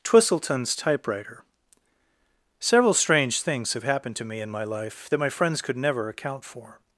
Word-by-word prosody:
Twistleton's 165 - +4
Typewriter 140 -9 -3 1.2
Several 235 -3 +5
strange 145 -10 +4
things 135 - -2
have 120 - -8
happened 135 -3 -2
to 120 - -7
me 110 0 -8
in 105 - -8
my 105 0 -6
life 110 0 -8
that 150 - +1
my 145 -1 0
friends 165 +1 0
could 135 - -5
never 130 -5 -1
account 135 +3 -9
for. 110 -2 -17
135 Hz, 165 wpm, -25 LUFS, 110-150 Hz, 1.2 s, Several